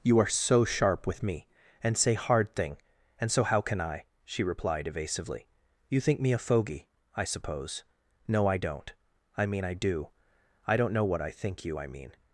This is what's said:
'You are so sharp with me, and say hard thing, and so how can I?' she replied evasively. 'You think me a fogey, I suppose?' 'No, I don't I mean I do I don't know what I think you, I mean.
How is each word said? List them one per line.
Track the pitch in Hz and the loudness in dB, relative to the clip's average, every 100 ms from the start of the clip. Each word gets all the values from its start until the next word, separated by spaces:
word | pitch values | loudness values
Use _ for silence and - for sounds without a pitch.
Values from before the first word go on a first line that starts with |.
'You | 123 113 | 6 4
are | 107 | 4
so | - - 120 | 0 4 4
sharp | 117 - 101 87 | 4 2 2 2
with | 95 - | -4 -4
me, | 104 78 - _ _ _ | -4 -4 -12 _ _ _
and | 113 110 | -2 2
say | 127 | 2
hard | 110 - 117 104 | 0 2 2 2
thing, | - 80 71 _ _ _ _ | -2 -4 -6 _ _ _ _
and | 113 | -2
so | - | 0
how | 110 107 | 2 2
can | - 95 | 0 -2
I?' | 82 76 - _ | -2 -8 -12 _
she | - - | -10 -2
replied | 90 85 95 78 78 | -2 -2 -2 -2 -4
evasively. | 78 78 - 82 62 - _ _ _ _ | -6 -6 -6 -6 -10 -10 _ _ _ _
'You | 135 | 0
think | 151 143 | 2 2
me | 131 | 2
a | 120 | 0
fogey, | - 120 104 73 _ _ _ | 2 2 2 -8 _ _ _
I | - | -6
suppose?' | 92 - - 76 69 - _ _ _ _ - | -4 -4 -6 -6 -8 -12 _ _ _ _ 0
'No, | 107 101 | 2 4
I | 95 | 2
don't | 90 71 - - _ _ _ - | -2 -6 -12 -20 _ _ _ -2
I | |
mean | 104 98 | -2 0
I | 92 | -4
do | 92 98 82 71 _ _ _ _ _ | 0 0 0 -4 _ _ _ _ _
I | - 113 | 0 2
don't | 120 | 2
know | 110 | 2
what | 101 85 | 2 0
I | 76 | -4
think | - 104 90 | -6 -8 -6
you, | 82 76 | -6 -6
I | 71 | -8
mean. | 67 64 _ _ | -12 -16 _ _